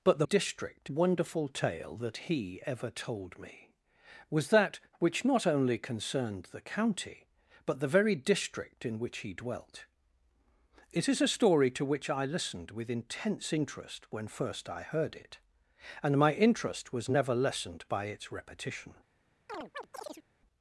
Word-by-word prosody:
But 185 - +7
the 155 - +3
district 190 +1 0
wonderful 170 0 +2
tale 135 - -3
that 120 0 -5
he 95 - -4
ever 125 -1 -5
told 100 -8 -8
me - - -18 0.5
was 155 -1 0
that 205 -7 +6 0.2
which 170 +5 +2
not 240 -6 +4
only 130 -8 +4
concerned 110 -3 -4
the - - -12
county, 215 0 -2 0.4
but 155 -4 -1
the 150 - 0
very 200 +6 +5
district 200 -7 -1
in 110 -3 -4
which 120 0 -5
he 105 - -8
dwelt. 115 +4 -9 1.1
It 170 - 0
is 275 0 +3
a 280 - +6
story 160 - +6
to 145 +3 -2
which 145 +1 -1
I 135 -3 0
listened 135 - -4
with 115 +4 -7
intense 120 - -3
interest 150 -4 -4
when 110 0 -7
first - - -6
I - - -7
heard - - -2
it, - - -17 0.6
and 145 -2 +3
my 150 +1 +7
interest 220 +6 +3
was 125 -1 -4
never 135 -2 +3
lessened 120 -9 -1
by 100 +1 -2
its 105 -1 -9
repetition. - - -9
140 Hz, 150 wpm, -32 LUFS, 120-175 Hz, 1.1 s, But